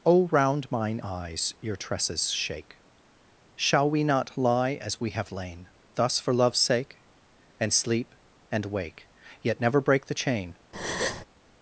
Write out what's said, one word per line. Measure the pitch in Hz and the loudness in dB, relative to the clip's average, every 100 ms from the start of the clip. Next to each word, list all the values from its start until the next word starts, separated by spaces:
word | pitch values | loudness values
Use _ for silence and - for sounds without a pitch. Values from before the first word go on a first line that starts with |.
O | 165 180 175 | 6 4 4
round | 151 135 147 131 | 4 2 0 -4
mine | 117 110 113 | -4 -2 -4
eyes | 104 90 85 82 - - | -6 -8 -8 -6 -8 -6
your | 113 98 | -8 -8
tresses | - 92 - 82 - | -6 -4 -4 -4 -4
shake! | - - 78 - - _ _ _ _ _ _ _ | -4 -6 -8 -12 -20 _ _ _ _ _ _ _
Shall | - - 151 147 | -4 2 4 4
we | 151 | 2
not | 151 135 - - | 2 2 0 0
lie | 127 123 127 | 2 4 0
as | 143 104 - | -2 -8 -4
we | 113 | -4
have | 113 101 | -4 -6
lain | 98 90 87 90 _ _ | -8 -8 -12 -18 _ _
Thus | - 123 - | 0 0 0
for | - | 0
Love's | 123 123 - | 4 4 4
sake, | - 120 139 - _ _ _ _ _ _ | 2 0 0 -16 _ _ _ _ _ _
And | 107 | 0
sleep, | - 120 117 123 - _ _ _ | 0 0 -2 -2 -16 _ _ _
and | 110 101 | -4 -2
wake, | 101 82 - - _ - - | -4 -4 -10 -20 _ -20 -6
yet | 120 110 | -4 0
never | 120 143 | 2 2
break | 135 135 | 4 2
the | - | 0
chain? | - - 117 90 85 _ - - - - - - _ _ _ | -4 -2 -2 -6 -14 _ -10 -8 -4 -4 -6 -14 _ _ _